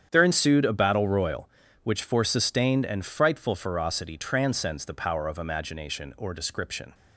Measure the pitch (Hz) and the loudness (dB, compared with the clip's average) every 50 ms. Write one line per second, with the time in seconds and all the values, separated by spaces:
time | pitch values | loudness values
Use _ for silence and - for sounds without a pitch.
0 | _ _ - 165 175 180 170 - - 147 143 143 139 110 110 101 101 98 104 104 | _ _ 6 6 6 6 4 4 4 6 6 6 4 2 2 2 2 4 4 2
1 | 104 98 98 98 92 80 69 - - _ _ _ _ _ _ _ _ 113 107 - | 2 4 2 2 2 0 -2 -6 -10 _ _ _ _ _ _ _ _ -2 -2 -2
2 | - - 123 117 110 - - 123 - - - 123 123 131 131 135 123 87 104 101 | -2 0 0 0 2 2 0 0 -2 0 0 0 2 2 2 0 0 -2 -4 -6
3 | 92 - - - 151 160 160 - - 123 98 - - 95 90 85 82 82 - - | -6 -8 0 2 2 2 2 0 -2 -4 -4 -2 -4 -4 -2 -2 -2 -2 -4 -4
4 | 90 82 80 78 - - - 131 135 139 120 - - 82 78 71 - - 80 - | -8 -8 -10 -12 -6 -2 0 0 2 0 0 -2 -4 -4 -6 -6 -10 -12 -10 -6
5 | - 87 82 80 76 78 78 85 82 82 78 80 76 - 80 80 76 73 - - | -4 -2 -2 -2 -2 -4 -6 -6 -6 -4 -6 -6 -6 -8 -10 -10 -10 -10 -10 -10
6 | 73 69 - - 110 95 87 82 78 - - - 90 - - - - - - _ | -10 -14 -12 -10 -8 -8 -8 -6 -8 -8 -6 -6 -8 -6 -8 -12 -12 -14 -18 _
7 | _ _ _ | _ _ _